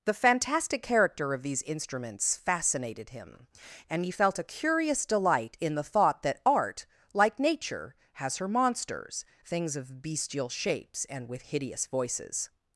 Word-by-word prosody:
The 215 Hz, -, +3 dB
fantastic 260 Hz, +6 st, +4 dB
character 205 Hz, -, +3 dB
of 135 Hz, -1 st, -4 dB
these 140 Hz, -2 st, -1 dB
instruments 130 Hz, -9 st, -1 dB
fascinated 125 Hz, -, 0 dB
him, 125 Hz, 0 st, -17 dB, 0.4 s
and 165 Hz, +2 st, -1 dB
he 180 Hz, -, -3 dB
felt 195 Hz, -1 st, +3 dB
a 170 Hz, -, -4 dB
curious 315 Hz, -2 st, +1 dB
delight 185 Hz, -, +2 dB
in 160 Hz, -2 st, -1 dB
the 150 Hz, -, -1 dB
thought 205 Hz, +7 st, +3 dB
that -, -, -1 dB
art, -, -, +3 dB, 0.3 s
like 210 Hz, +1 st, +5 dB
Nature, 325 Hz, -, -1 dB, 0.2 s
has 135 Hz, -1 st, -3 dB
her 190 Hz, -, -4 dB
monsters, 255 Hz, -, 0 dB, 0.2 s
things 170 Hz, -3 st, -3 dB
of 130 Hz, -2 st, -10 dB
bestial 140 Hz, -4 st, -3 dB
shapes -, -, -2 dB
and 130 Hz, -3 st, -10 dB
with 125 Hz, +1 st, -9 dB
hideous 140 Hz, -6 st, -3 dB
voices. 130 Hz, -2 st, -3 dB
165 Hz, 150 wpm, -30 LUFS, -, 0.4 s, like